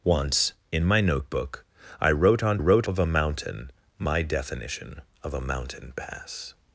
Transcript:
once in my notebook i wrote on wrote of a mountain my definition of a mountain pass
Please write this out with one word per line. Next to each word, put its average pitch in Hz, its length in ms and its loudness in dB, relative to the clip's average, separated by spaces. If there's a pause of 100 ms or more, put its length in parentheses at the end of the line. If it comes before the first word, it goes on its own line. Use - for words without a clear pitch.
once 71 500 2 (180)
in 80 120 0
my 101 160 4
notebook 69 640 -2 (360)
i 78 120 4
wrote 92 300 4
on 107 160 0
wrote 101 320 4
of 95 120 -2
a 85 80 4
mountain 73 640 -2 (260)
my 80 240 0
definition 69 800 -6 (220)
of 71 100 -6
a 69 60 -2
mountain 64 560 -6
pass - 580 -12 (200)